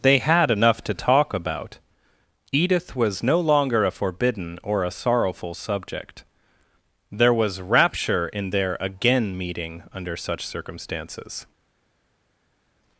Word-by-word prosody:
They 135 +1 +7
had 160 +5 +4
enough 115 0 +4
to - - -2
talk 140 +2 +3
about. 90 -4 -5 0.7
Edith 175 +2 +1
was 110 -5 -1
no 145 +8 +3
longer 145 - +3
a - - +1
forbidden 95 -3 -3
or 105 -3 -1
a 90 - -3
sorrowful 95 -8 -1
subject. 100 0 -7 0.9
There 120 +3 +5
was 105 -5 -1
rapture 85 -1 +3
in 100 0 -5
their 95 -2 -1
again 100 +2 +1
meeting 85 -2 -7
under 90 -3 -7
such - - -5
circumstances. - - -9
105 Hz, 120 wpm, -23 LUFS, 95-125 Hz, 0.9 s, They